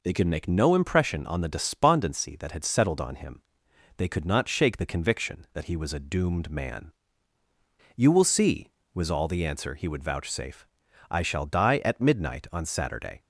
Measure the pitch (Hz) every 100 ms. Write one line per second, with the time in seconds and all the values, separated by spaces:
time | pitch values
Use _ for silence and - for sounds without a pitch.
0 | 90 92 87 78 - 90 139 185 175 165
1 | - 76 67 87 82 - - - 143 165
2 | 85 69 - 73 73 82 - - 101 73
3 | 62 - 69 60 _ _ _ _ _ -
4 | 90 95 82 110 - - 139 - - -
5 | 85 113 - 85 - 80 - 85 78 73
6 | 71 90 90 85 78 76 65 53 80 _
7 | _ _ _ _ _ _ _ _ _ -
8 | 131 180 185 - 208 - - _ _ 87
9 | 82 76 80 87 82 71 67 67 85 73
10 | 71 69 - - 65 - _ _ _ _
11 | - 85 87 78 73 87 107 143 - -
12 | 131 123 76 64 - 85 82 - 65 -
13 | - -